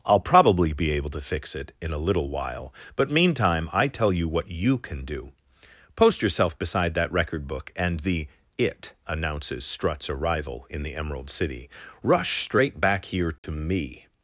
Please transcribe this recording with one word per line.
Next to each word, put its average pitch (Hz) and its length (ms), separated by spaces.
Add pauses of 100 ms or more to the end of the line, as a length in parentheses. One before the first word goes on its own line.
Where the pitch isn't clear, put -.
I'll 104 140
probably 95 540
be 76 180
able 71 200
to 76 100
fix - 340
it - 260
in 80 100
a 76 60
little 78 320
while, 65 440 (220)
but 139 160
meantime 120 600
I 110 160
tell 113 240
you 85 160
what 80 220
you 101 280
can 69 280
do. 64 260 (640)
Post 226 280
yourself 95 360
beside 87 360
that 82 180
record 82 340
book 67 300
and 87 240
the 82 280 (300)
it - 360 (140)
announces 78 560
Strut's - 460
arrival 76 580
in 76 160
the 76 100
Emerald 71 360
City, 65 400 (340)
rush - 380
straight - 360
back 98 280
here 87 260
to - 200
me!" 76 560 (160)